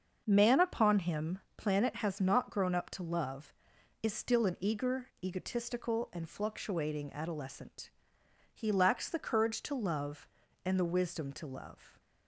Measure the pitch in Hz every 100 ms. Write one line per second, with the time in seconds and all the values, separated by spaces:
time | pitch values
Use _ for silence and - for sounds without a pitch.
0 | _ _ - 196 214 269 359 - 214 208
1 | 170 156 156 190 _ - 214 190 220 -
2 | 208 - 185 220 - 208 185 175 - -
3 | 170 170 135 135 - _ _ _ _ _
4 | 220 - - 240 208 170 202 214 254 262
5 | 247 _ 190 175 - 240 - 233 - 226
6 | 240 175 160 - 208 - - 175 151 151
7 | 147 - 165 156 131 - - - - _
8 | _ _ _ _ _ _ 214 196 185 -
9 | - 311 - 220 226 - - 277 202 151
10 | 143 151 - _ _ _ 185 190 170 180
11 | 180 - 139 143 147 131 - - - -
12 | _ _